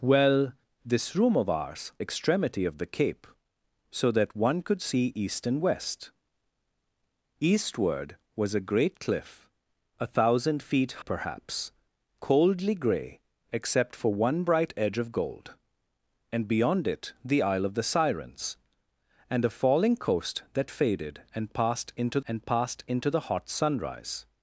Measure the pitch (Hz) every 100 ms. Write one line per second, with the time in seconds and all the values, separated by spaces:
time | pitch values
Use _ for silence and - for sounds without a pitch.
0 | 127 139 139 139 139 - _ _ 120 120
1 | - 170 240 175 92 78 69 76 - _
2 | 101 - - 190 143 - 90 73 85 -
3 | 127 - - _ _ _ _ _ _ -
4 | 127 113 104 107 113 170 - 196 - 127
5 | 123 110 101 - 123 139 175 117 - -
6 | - _ _ _ _ _ _ _ _ _
7 | _ _ _ _ 156 208 - - 92 71
8 | 73 - _ - 104 104 95 104 165 _
9 | - 87 - - _ _ _ _ _ _
10 | 117 - 117 123 156 147 - 139 127 -
11 | - 92 85 69 - - - _ _ _
12 | _ _ - 139 175 185 196 196 123 87
13 | 64 - _ _ _ 117 - 131 120 -
14 | 117 101 117 160 175 160 165 - 107 104
15 | 117 110 76 55 - - _ _ _ _
16 | _ _ _ 117 104 110 120 190 113 78
17 | - - 123 139 98 95 98 104 - 170
18 | 156 85 64 64 - - _ _ _ _
19 | _ _ _ 123 117 - 131 147 220 233
20 | - 90 - - - - 135 - 131 92
21 | 76 73 - 113 110 - 113 120 - -
22 | 120 139 135 113 - 117 120 - - 123
23 | 143 156 - 92 - - 151 135 71 60
24 | 55 - - _